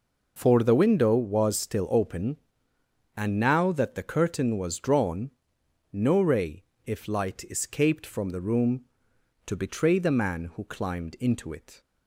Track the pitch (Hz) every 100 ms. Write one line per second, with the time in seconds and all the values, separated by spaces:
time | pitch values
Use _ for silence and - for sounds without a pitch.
0 | _ _ _ - 127 120 117 120 214 202
1 | 110 117 110 107 107 101 - 107 90 117
2 | 101 90 107 147 _ _ _ _ _ _
3 | _ - 104 101 120 156 180 156 113 -
4 | - 151 165 147 123 107 90 - - 143
5 | 98 85 135 _ _ _ _ _ _ 101
6 | 117 190 180 117 85 82 _ _ - 107
7 | - 104 98 - - - - - 151 156
8 | - - 98 90 92 120 120 127 _ _
9 | _ _ _ _ - 92 95 - 156 185
10 | 175 131 98 82 82 - 101 - 95 87
11 | 82 - 123 113 - 78 - - _ _